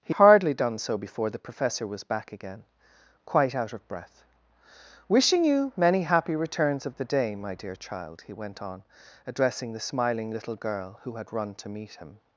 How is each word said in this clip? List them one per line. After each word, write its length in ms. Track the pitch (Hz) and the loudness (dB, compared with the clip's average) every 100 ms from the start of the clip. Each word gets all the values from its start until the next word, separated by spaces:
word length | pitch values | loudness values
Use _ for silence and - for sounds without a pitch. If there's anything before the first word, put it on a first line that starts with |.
He 120 | - | -6
hardly 460 | 160 202 208 180 | 8 10 10 6
done 240 | 131 123 110 | 0 0 -2
so 180 | - 107 | -4 -4
before 320 | 101 - 110 | -4 -4 -4
the 100 | 113 | -4
Professor 480 | - - 127 - 110 | -14 -2 -2 -2 -6
was 160 | 101 | -8
back 300 | - 110 - | -6 -6 -6
again, 320 | 104 98 101 - _ _ _ _ _ | -14 -12 -14 -18 _ _ _ _ _
quite 300 | - 156 135 | 0 2 2
out 180 | 131 113 | 0 -6
of 140 | 113 _ | -8 _
breath. 360 | 92 - _ _ _ _ _ _ - - - _ | -12 -12 _ _ _ _ _ _ -20 -20 -20 _
"Wishing 360 | 220 - 359 | 4 4 4
you 280 | 320 277 277 - | 4 2 0 2
many 260 | 175 190 | 4 4
happy 320 | 160 170 160 | 2 2 2
returns 520 | 156 160 - 147 139 139 | -4 -4 0 0 0 -6
of 100 | 123 | -8
the 80 | |
day, 300 | 127 139 117 | -2 0 0
my 200 | 101 101 | -4 -8
dear 200 | 92 101 | -8 -10
child!" 480 | 95 - 95 82 82 | -10 -10 -10 -10 -14
he 100 | - | -16
went 300 | 104 107 98 | -12 -12 -10
on, 220 | 101 92 - - - - - | -12 -12 -16 -20 -20 -16 -12
addressing 460 | 120 131 - 117 | 0 0 0 -10
the 80 | 110 | -8
smiling 500 | - 131 120 117 110 | -6 -2 0 -2 -4
little 260 | 110 - 110 | -8 -8 -8
girl, 440 | 110 101 95 101 | -6 -6 -8 -12
who 140 | 123 113 | -12 -12
had 160 | 107 | -8
run 220 | 113 104 | -6 -6
to 140 | 98 104 | -10 -12
meet 260 | 104 107 | -12 -14
him. 260 | - 80 101 _ | -16 -20 -20 _